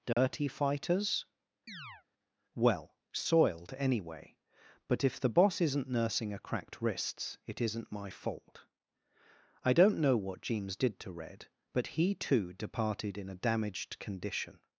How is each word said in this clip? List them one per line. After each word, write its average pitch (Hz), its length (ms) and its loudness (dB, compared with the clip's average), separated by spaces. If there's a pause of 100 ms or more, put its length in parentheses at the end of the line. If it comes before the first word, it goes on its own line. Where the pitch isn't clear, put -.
"Dirty 131 420 2
fighters?" 147 760 0 (1300)
"Well, 104 440 2 (140)
soiled 104 640 2
anyway. 101 600 -4 (500)
But 123 160 2
if - 160 2
the 127 100 2
Boss 180 320 4
isn't 139 260 0
nursing 113 460 -2
a 98 40 -6
cracked - 440 -6
wrists, - 640 -4
it 113 160 -6
isn't 113 300 -4
my 101 180 -8
fault. - 580 -10 (1000)
I 127 100 4
don't 180 260 6
know 139 160 6
what 95 260 -4
Jeems 101 340 -2
did 117 240 0
to 98 120 -10
Red, 82 360 -10 (240)
but - 260 -4
he, 185 160 2
too, 98 400 0
departed 104 640 -4
in 95 120 -8
a 95 60 -8
damaged 110 640 -2
condition. - 600 -6 (200)